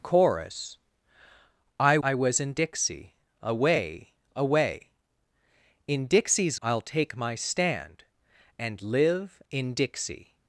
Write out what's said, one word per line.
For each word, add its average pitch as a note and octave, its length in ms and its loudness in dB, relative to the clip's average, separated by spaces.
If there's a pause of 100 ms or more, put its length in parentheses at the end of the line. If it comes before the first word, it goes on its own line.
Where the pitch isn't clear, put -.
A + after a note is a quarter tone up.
Chorus: A#2+ 720 2 (1000)
I C#3+ 240 6
I C3+ 100 0
was B2+ 260 0
in C#3 140 -4
Dixie; - 600 -4 (260)
Away, A2+ 680 0 (260)
away; C#3 540 0 (1000)
In C3+ 180 -2
Dixie's F3+ 560 2
I'll A#2 200 0
take D#3 340 -2
my A#2 200 -4
stand, G2+ 680 -4 (540)
And A2 240 -8
live D#3+ 680 0
in B2+ 240 -4
Dixie. - 600 -4 (140)